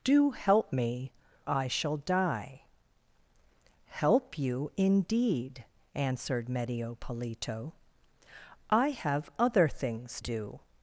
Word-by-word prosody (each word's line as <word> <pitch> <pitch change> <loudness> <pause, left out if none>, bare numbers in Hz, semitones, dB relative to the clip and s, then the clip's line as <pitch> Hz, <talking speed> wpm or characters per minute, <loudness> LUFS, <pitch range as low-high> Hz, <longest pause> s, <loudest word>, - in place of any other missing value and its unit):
Do 285 +2 +6
help 210 - +3
me 125 +1 -2 0.4
I 135 -1 +1
shall 150 +4 0
die!" 175 -4 -1 1.3
"Help 255 - +2
you, 135 +1 -2
indeed!" 195 - +2 0.3
answered 130 -3 -2
Medio 120 -1 -4
Pollito. 115 +3 -6 1.0
"I 240 +7 +5
have 150 - -2
other 230 -8 +5
things 120 -3 -5
do. 110 -4 -6
140 Hz, 95 wpm, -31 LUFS, 120-195 Hz, 1.3 s, Do